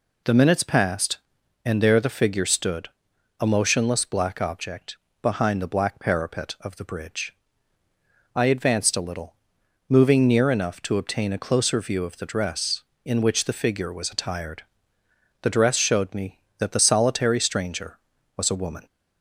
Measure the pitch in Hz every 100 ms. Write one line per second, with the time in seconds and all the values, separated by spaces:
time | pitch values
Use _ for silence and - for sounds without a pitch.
0 | _ _ - 120 143 175 - 135 95 101
1 | - - _ _ _ _ 120 110 110 110
2 | 117 - 110 98 90 - 101 85 - _
3 | _ _ _ _ 110 104 107 - 117 120
4 | - 98 92 - 87 85 - 87 - -
5 | _ _ 120 101 110 101 90 98 98 _
6 | - 85 80 - 78 - 101 - 98 87
7 | 80 - - _ _ _ _ _ _ _
8 | _ _ _ 123 123 131 135 113 - -
9 | 87 87 82 _ _ _ _ _ _ 131
10 | 131 135 127 117 135 117 90 - - 101
11 | - - 104 98 - 127 - 120 - 95
12 | 87 - 87 110 98 76 - - _ _
13 | - 117 113 - - - 123 101 87 87
14 | 85 - - 87 80 80 _ _ _ _
15 | _ _ _ _ - 117 113 - - 107
16 | 98 104 95 _ _ _ 101 104 - 110
17 | 123 - 120 117 - 101 90 85 80 -
18 | _ _ _ - - 95 90 78 _ _
19 | _ _